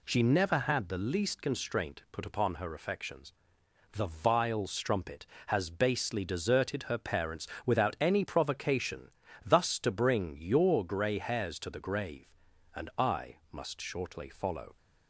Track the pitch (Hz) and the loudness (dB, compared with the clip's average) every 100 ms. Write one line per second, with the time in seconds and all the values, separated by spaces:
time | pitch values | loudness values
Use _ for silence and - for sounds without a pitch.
0 | - 127 117 156 190 151 127 147 90 92 | 2 4 6 6 4 2 2 0 0 -2
1 | 104 185 202 - 151 123 - 110 78 - | 0 0 -2 -2 -2 -2 -2 -2 -4 -8
2 | - - - - 101 82 87 78 - 95 | -12 -10 -6 0 0 0 -6 -6 -6 -6
3 | - 67 67 _ _ _ _ _ _ 101 | -8 -12 -18 _ _ _ _ _ _ -4
4 | 95 78 113 117 117 110 95 - - 101 | -4 2 4 4 2 0 -2 -6 0 0
5 | - 71 - - - 104 87 82 127 123 | 0 -12 -14 -18 -2 0 0 2 2 2
6 | - 110 92 90 95 127 131 131 - 117 | -2 -4 -2 -2 4 4 2 -4 -4 -4
7 | - 95 82 82 - - - 117 107 - | -2 -2 -2 -6 -10 -6 2 4 4 2
8 | 165 202 185 170 147 139 - 131 - 65 | 2 2 2 2 2 0 0 0 -2 -8
9 | 62 _ - - - - - - 127 95 | -14 _ -20 -16 4 4 4 0 -2 2
10 | 123 120 87 71 82 135 185 143 85 98 | 2 4 0 -6 2 4 4 2 0 0
11 | 104 101 - 120 92 - 90 82 82 101 | 0 -2 -2 -2 -2 -6 -10 -8 -2 -2
12 | 95 69 69 - - _ - - - - | -2 -8 -16 -20 -20 _ -16 -10 -8 -2
13 | 127 85 62 62 _ 73 - - - 85 | 0 0 -6 -16 _ -12 -10 -8 -8 -6
14 | 87 - 71 - 95 80 52 - _ _ | -6 -8 -12 -6 -4 -4 -10 -18 _ _